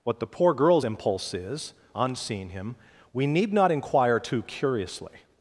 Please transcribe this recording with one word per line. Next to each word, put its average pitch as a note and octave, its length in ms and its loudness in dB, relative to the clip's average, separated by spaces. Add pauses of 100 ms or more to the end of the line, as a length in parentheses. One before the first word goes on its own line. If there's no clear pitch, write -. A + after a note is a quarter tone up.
What A#2 160 -2
the A2 80 -4
poor F3 260 2
girl's C#3+ 340 4
impulse A2 500 -4
is, G2 400 -8 (220)
on B2+ 200 0
seeing F#2+ 360 -8
him, G2 240 -10 (380)
we C3 120 0
need F3+ 280 0
not F#3+ 180 4
inquire B2+ 480 2
too A2+ 240 -2
curiously. G#2 680 -4 (280)